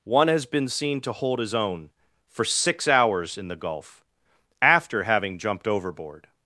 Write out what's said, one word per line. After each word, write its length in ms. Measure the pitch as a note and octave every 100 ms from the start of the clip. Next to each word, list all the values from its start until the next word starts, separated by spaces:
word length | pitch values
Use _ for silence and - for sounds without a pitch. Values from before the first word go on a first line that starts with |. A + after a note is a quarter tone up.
One 260 | - C3 D#3+
has 180 | D#3+ C3
been 200 | D3 C3
seen 320 | - D3 C#3
to 100 | B2
hold 260 | A2+ C3 B2
his 160 | A2
own 380 | A2+ G#2 F2 D#2 _ _ _ _
for 160 | -
six 440 | A2+ - F3 E3+ D3+
hours 500 | C3 A#2 F#2+ E2+ -
in 120 | F#2
the 60 |
gulf, 480 | E2+ F2 D2+ - - _ _ _ _ _ _
after 440 | C#3 E3+ - G#2+
having 340 | G2 G#2+ G2 F2+
jumped 300 | G#2+ F#2+ A2
overboard. 600 | G#2 F#2 D#2+ D#2+ D2+ _ _